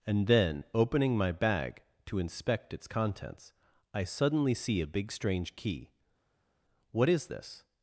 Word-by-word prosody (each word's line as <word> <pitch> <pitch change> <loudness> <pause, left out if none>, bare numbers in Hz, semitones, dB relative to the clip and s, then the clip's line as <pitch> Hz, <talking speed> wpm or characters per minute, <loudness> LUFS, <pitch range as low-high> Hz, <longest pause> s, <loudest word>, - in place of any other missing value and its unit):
And 105 -2 +1
then, 90 -12 +5
opening 120 +2 +3
my 95 -3 +2
bag 85 - -1 0.2
to 100 - -3
inspect 85 -2 -3
its - - -10
contents, 110 -3 -5 0.4
I 100 - -2
suddenly 140 +5 +2
see 115 -5 -1
a 80 - -4
big 100 +7 -4
strange 90 -5 -3
key. - - -6 1.0
What 120 +3 +3
is 175 -6 +3
this? - - -12
105 Hz, 145 wpm, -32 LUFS, 90-120 Hz, 1.0 s, then